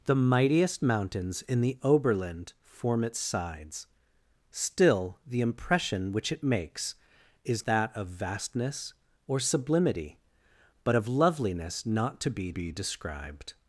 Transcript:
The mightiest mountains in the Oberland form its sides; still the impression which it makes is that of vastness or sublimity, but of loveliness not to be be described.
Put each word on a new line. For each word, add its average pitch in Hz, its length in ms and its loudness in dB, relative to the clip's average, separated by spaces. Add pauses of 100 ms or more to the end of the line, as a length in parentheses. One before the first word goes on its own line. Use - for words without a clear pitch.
The 139 100 4
mightiest 135 640 4
mountains 98 600 0
in 123 180 0
the 127 220 0
Oberland 101 680 2 (120)
form 117 380 -2
its 117 160 -4
sides; 80 680 -6 (640)
still 101 760 2
the 123 140 0
impression 117 720 0
which 107 200 -2
it 156 120 -6
makes 113 520 -2 (480)
is 117 240 -2
that 110 300 0
of 98 120 -6
vastness 98 880 -6 (320)
or 135 120 -2
sublimity, 131 800 0 (680)
but 120 120 4
of 113 120 2
loveliness 123 800 0
not 113 360 0
to - 100 -2
be 95 200 -6
be 85 220 -6
described. 76 840 -10 (140)